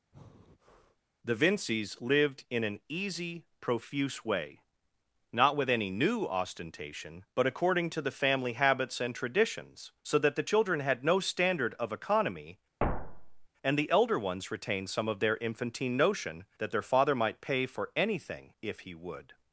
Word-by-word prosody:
The 120 -1 0
Vincys 145 - +1
lived 140 +3 +3
in 115 -2 0
an 105 0 -4
easy 170 -1 -5
profuse 130 +3 -3
way, - - -3 0.7
not 145 - +5
with 140 -3 +1
any 110 -5 +2
new 195 - +1
ostentation, 85 -2 -7
but 125 - +3
according 175 +5 +2
to 160 -1 -4
the - - -1
family 135 -3 +1
habits 130 -1 +3
and 120 0 -2
traditions, 130 - -1
so 150 - +2
that 150 -1 +2
the 155 - -2
children 200 -7 +3
had 135 -2 0
no 175 +5 +5
standard 185 0 +1
of 120 - -3
economy, 95 - -1 1.0
and 135 +2 +2
the 150 - +1
elder 230 +2 +5
ones 95 -1 -5
retained 100 -3 -3
some 115 -1 -2
of 110 -2 -2
their 110 0 +2
infantine 120 +2 -4
notion 125 - +1
that 110 - -5
their - - 0
father 135 +2 +4
might 110 -4 0
pay 130 -2 0
for 130 - -6
anything 170 - -2
if - - -7
he 90 - -13
would. 85 +2 -13
130 Hz, 155 wpm, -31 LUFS, 110-160 Hz, 1.0 s, not